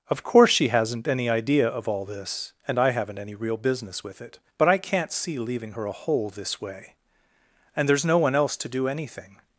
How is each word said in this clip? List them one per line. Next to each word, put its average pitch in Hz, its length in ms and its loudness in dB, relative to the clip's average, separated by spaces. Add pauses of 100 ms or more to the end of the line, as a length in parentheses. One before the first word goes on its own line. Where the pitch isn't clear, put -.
Of 143 140 -2
course 240 260 8
she - 180 2
hasn't 113 400 0
any 127 220 -2
idea 117 380 2
of 123 200 -4
all 101 180 -4
this, 98 480 -10 (140)
and 123 120 -2
I 131 120 4
haven't 104 280 -4
any 104 160 -10
real 113 220 -4
business 117 480 -4
with 98 180 -14
it, - 180 -18 (180)
but 156 100 6
I 190 100 4
can't 180 340 -4
see 156 260 -6
leaving 113 360 -6
her 107 160 -8
a 101 60 -4
hole 113 380 -2
this 95 300 -8
way; 98 340 -12 (800)
and 143 140 0
there's 143 160 4
no 170 140 4
one 139 160 2
else 143 220 2
to - 120 -8
do 131 180 -2
anything. 131 500 -8 (220)